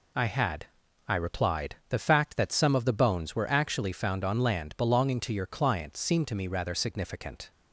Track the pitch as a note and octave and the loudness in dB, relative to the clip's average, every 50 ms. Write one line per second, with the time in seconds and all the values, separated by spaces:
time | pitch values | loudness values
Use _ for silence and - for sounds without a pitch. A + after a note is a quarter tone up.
0 | _ _ _ B2+ B2 G#2+ G2 C3+ A#2+ F2+ D#2 D#2 - - _ _ _ _ _ _ | _ _ _ 0 0 0 2 0 0 0 -2 -6 -10 -16 _ _ _ _ _ _
1 | _ - G2+ F2 E2+ E2+ - - B2 F#2 E2 D#2 D2 - - - _ _ - A#2 | _ -2 -2 0 0 -2 0 0 2 2 2 0 -4 -6 -10 -14 _ _ -4 -2
2 | - - D#3 D3 D3 _ - - G#2+ - - - D#3+ D3 C#3 C3 A#2 B2+ A2 G#2 | 4 4 4 4 4 _ -2 -2 -2 0 2 2 2 4 2 2 2 0 2 4
3 | C3 A2+ F#2+ F2 D#2+ D#2 - A2+ G#2+ - C#3 C#3+ D3+ - - - G#2 F#2+ F2+ - | 4 4 4 0 -2 -4 -4 -4 -2 0 0 0 0 0 -4 -4 -2 -4 -4 -2
4 | - G2+ F#2+ F#2+ F#2 F#2+ G#2 A#2+ B2+ A#2+ G2+ E2+ D2+ D#2 - - A#2+ A#2 A#2+ B2 | -2 -2 -2 0 -2 0 0 2 2 2 0 0 -4 -8 -4 -2 2 4 4 4
5 | C3 C3+ B2+ A#2+ - - A2 G2 F#2+ - - - D3 C3+ A2+ F2 D#2 D2 _ - | 4 2 0 -2 -2 -2 -2 -4 -4 -6 -2 0 2 2 2 0 -4 -6 _ -6
6 | - - E3+ E3+ D3+ - A2 G2 F#2+ F2+ F#2 F#2 F2 F2 F2 - - A#2 - G2 | -2 0 2 2 2 0 -2 -2 -2 -2 -2 -2 -2 -2 -2 -2 -2 -2 -2 -4
7 | F2+ - - - - D#2 - - - - _ _ _ _ | -6 -6 -6 -10 -8 -10 -10 -10 -16 -18 _ _ _ _